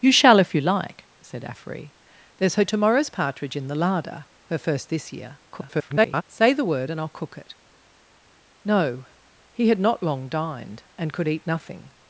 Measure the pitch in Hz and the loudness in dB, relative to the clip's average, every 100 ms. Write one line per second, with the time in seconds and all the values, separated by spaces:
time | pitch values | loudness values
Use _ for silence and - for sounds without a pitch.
0 | 262 254 269 208 180 156 143 196 - - | 6 6 8 8 6 0 0 -2 -6 -14
1 | _ _ - 120 - - - - 147 _ | _ _ -14 -12 -12 -14 -12 -14 -14 _
2 | _ - - _ 190 208 202 214 208 247 | _ -20 -20 _ 0 2 0 2 2 2
3 | 294 - 143 - 139 143 135 147 175 185 | 0 -2 -4 -4 -8 -6 -4 -2 0 0
4 | 135 - - _ _ 160 - 143 - 160 | -4 -14 -16 _ _ -4 -2 -4 -4 -8
5 | - 135 117 143 _ - 139 156 - 147 | -6 -14 -14 -18 _ -16 -6 -6 -2 0
6 | 220 143 - - 226 277 220 139 131 160 | 2 0 -6 2 2 4 0 -2 -4 -6
7 | 156 - 156 - - - _ _ _ _ | -8 -8 -12 -12 -20 -20 _ _ _ _
8 | _ _ _ _ _ _ 208 208 147 123 | _ _ _ _ _ _ 0 2 2 -4
9 | 131 _ _ _ _ - 233 208 202 - | -14 _ _ _ _ 0 2 4 2 2
10 | 170 135 131 156 160 127 101 107 _ - | -2 -4 -4 -4 -4 -8 -12 -16 _ -8
11 | 156 160 156 160 - 165 - - 107 _ | -6 -2 -2 -2 -4 -6 -6 -18 -20 _